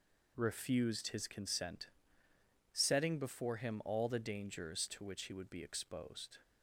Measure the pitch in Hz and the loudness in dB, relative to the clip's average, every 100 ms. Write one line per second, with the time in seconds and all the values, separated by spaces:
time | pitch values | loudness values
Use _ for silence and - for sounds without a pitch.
0 | _ _ _ - 117 - - 127 120 110 | _ _ _ 2 2 2 2 4 4 0
1 | - 110 - - 98 - 87 85 - _ | -2 -4 -4 -6 -2 -2 -2 -6 -14 _
2 | _ _ _ _ _ _ _ - - 143 | _ _ _ _ _ _ _ 2 6 6
3 | 165 160 135 - 120 113 120 104 - 110 | 6 2 -2 0 0 0 0 -2 0 2
4 | 117 120 113 101 101 98 82 92 - - | 4 2 0 -4 -4 -6 -4 -4 -4 -4
5 | 101 90 - 95 95 90 73 - - 87 | -6 -6 -6 -6 -6 -8 -6 -6 -6 -8
6 | - - - - _ _ | -8 -10 -12 -14 _ _